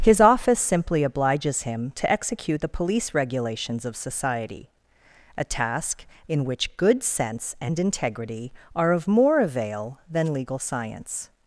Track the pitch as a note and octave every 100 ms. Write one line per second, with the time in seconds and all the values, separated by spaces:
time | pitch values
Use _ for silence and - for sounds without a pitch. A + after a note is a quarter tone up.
0 | - G#3+ G#3+ B3 - A#3+ - F3 - D#3+
1 | C#3 C#3 C3+ C#3+ D3 C3+ B2 A2+ B2 -
2 | - G#3+ - A#3+ - D3+ D#3+ - F3 A3
3 | - D#3 C3 B2+ A#2 A2 - A#2 A#2+ A2+
4 | C3 - C3+ A#2+ A2 F#2+ - _ _ _
5 | _ - - - - - A#2 B2+ - -
6 | - - - D#3 C3 B2+ - - F#3 B3+
7 | - - A#2 A2+ - - - E3 F#3+ -
8 | B2 G#2+ A2+ A2+ A#2+ - - - E3 F3
9 | E3+ G#3+ C4+ D#4 F#3+ B2 G#2+ G#2 A2 C#3
10 | - E3 D#3+ C#3 B2+ C3 - B2+ A2 G#2
11 | - - - _